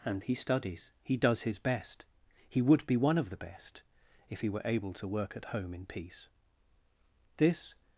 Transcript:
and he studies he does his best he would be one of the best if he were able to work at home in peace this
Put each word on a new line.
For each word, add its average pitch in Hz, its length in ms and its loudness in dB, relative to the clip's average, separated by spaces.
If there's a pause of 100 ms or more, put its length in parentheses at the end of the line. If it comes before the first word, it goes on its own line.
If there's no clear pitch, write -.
and 98 180 -2
he 123 140 -2
studies 110 560 -2 (120)
he 131 140 0
does 117 260 4
his 107 160 -2
best - 460 -4 (440)
he 127 120 2
would 139 260 6
be 123 100 4
one 143 200 4
of 127 120 0
the - 80 -8
best - 460 -14 (460)
if 107 120 -8
he 110 80 0
were 101 140 -2
able 104 300 0
to - 140 -8
work 101 280 -2
at - 200 -8
home 90 180 -4
in 90 120 -10
peace - 440 -10 (1080)
this - 420 2 (200)